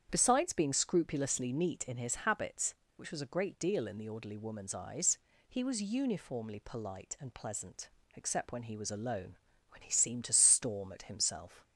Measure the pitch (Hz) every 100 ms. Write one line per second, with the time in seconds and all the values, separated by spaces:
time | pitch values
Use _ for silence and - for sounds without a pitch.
0 | - 185 - 262 349 - 147 135 - 180
1 | 160 147 135 - 127 135 175 - - 123
2 | 120 - - 208 - - - - _ -
3 | - 160 143 170 196 - 170 202 110 101
4 | 110 110 110 104 110 110 98 98 87 123
5 | - - _ _ _ 254 254 233 202 247
6 | 277 185 - 123 110 107 - 120 104 95
7 | - - 135 - 113 104 92 - - -
8 | _ - - - - 120 113 107 101 104
9 | 120 107 90 - _ _ _ - - -
10 | 123 120 117 - - - 123 101 98 92
11 | - 101 - 82 87 - _